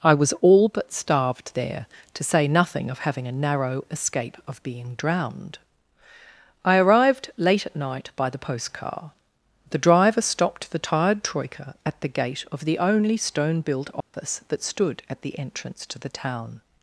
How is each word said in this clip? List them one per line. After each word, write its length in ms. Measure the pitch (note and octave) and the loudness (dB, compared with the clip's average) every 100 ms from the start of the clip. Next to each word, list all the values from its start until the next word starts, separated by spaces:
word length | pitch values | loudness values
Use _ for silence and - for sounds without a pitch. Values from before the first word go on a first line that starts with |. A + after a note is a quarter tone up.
I 100 | E3 | 6
was 200 | D3 C#3+ | 4 4
all 340 | - F3+ G3 G#3+ | 4 8 8 6
but 240 | - - | 0 -6
starved 600 | - - C#3+ B2+ B2+ - | -8 0 0 0 -4 -8
there, 320 | - B2 - A#2+ - - | -6 -6 -8 -12 -20 -16
to 80 | - | -8
say 240 | - E3 C#3+ | 0 2 4
nothing 420 | D#3+ F3 D3 C3 | 4 2 -2 -6
of 100 | B2+ | -4
having 280 | D3+ C3+ B2+ | -4 -4 -6
a 40 | |
narrow 540 | C3 D3 C#3+ C3 C3 - | -4 0 0 -2 -4 -6
escape 460 | D#3 - C3+ A#2+ - - | -6 -4 -4 -6 -12 -14
of 160 | C3 | -10
being 320 | C3+ A#2+ B2 | -10 -10 -10
drowned. 640 | A#2+ D3 F3 B2+ - - - _ _ _ _ - - - - _ _ | -4 -2 -2 -4 -8 -14 -16 _ _ _ _ -20 -20 -20 -20 _ _
I 120 | F#3 F#3 | 4 6
arrived 540 | F#3 A3+ C4+ C4+ - - | 8 6 6 2 -6 0
late 280 | F3 G3+ | 2 2
at 100 | - | 0
night 360 | D3 C3+ C3 - | -6 -6 -6 -10
by 140 | - C3 | -4 -4
the 80 | C3 | -4
post 360 | - A#2+ - | -6 -6 -6
car. 380 | - - - D#3 _ _ _ _ _ _ | -8 -8 -8 -12 _ _ _ _ _ _
The 80 | D3+ | 2
driver 440 | E3+ E3+ G3+ A3+ | 6 6 6 4
stopped 500 | - - - - - | -2 0 -2 -2 -8
the 80 | E3 | -6
tired 440 | - D#3 F3+ G#3 | -2 2 2 0
troika 520 | - D3+ C3 - C#3 - | -2 -6 -6 -10 -16 -6
at 160 | - - | -6 -4
the 60 | D3 | -6
gate 380 | C#3 B2 C#3 - | -4 -4 -6 -10
of 140 | C#3+ | -6
the 120 | D#3 D#3+ | -2 0
only 360 | F3+ G#3+ G#3+ | 2 2 2
stone 460 | A3 - - D3 E3 | 0 -2 -2 0 0
built 280 | D#3 C3 C#3 | -2 -4 -4
office 480 | - - - - - _ | -10 -10 -12 -8 -10 _
that 140 | D3 | -6
stood 380 | - - F#3 - - | -6 -2 -2 -2 -10
at 120 | C#3 | -10
the 160 | C#3+ - | -8 -8
entrance 480 | C3+ - - - - | -8 -8 -12 -12 -14
to 120 | - | -12
the 100 | - | -12
town. 520 | - C3+ B2 A2+ A#2 _ _ | -8 -6 -6 -10 -16 _ _